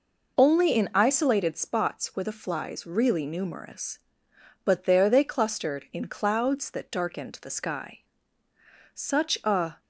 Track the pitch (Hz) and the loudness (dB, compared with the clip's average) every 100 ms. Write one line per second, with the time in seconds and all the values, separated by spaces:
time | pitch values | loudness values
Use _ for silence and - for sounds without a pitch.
0 | _ _ _ - 277 330 349 226 202 185 | _ _ _ 4 6 6 4 2 2 2
1 | 233 277 285 214 175 - - 226 180 - | 2 2 2 2 0 -4 -4 -2 -2 -4
2 | - - 190 214 - 160 135 - 165 180 | -8 -6 -6 -6 -6 -4 -6 -10 -4 0
3 | 254 175 147 170 190 - - - - - | 2 0 -2 -4 -6 -8 -12 -12 -14 -14
4 | _ _ _ _ - _ - 185 - 185 | _ _ _ _ -20 _ 0 0 4 4
5 | 202 247 285 - 220 - 160 143 - - | 6 4 2 -2 -2 -2 -6 -6 -8 -10
6 | 175 - 208 220 247 277 - - - 190 | -10 -4 -2 0 0 -2 -4 -10 -6 -4
7 | 175 - 123 - 139 - 170 143 - - | -4 -6 -12 -12 -10 -8 -6 -8 -10 -18
8 | _ _ _ _ _ _ _ - _ - | _ _ _ _ _ _ _ -20 _ -14
9 | - 285 311 - 214 196 165 - | -2 -2 0 -2 0 0 -2 -6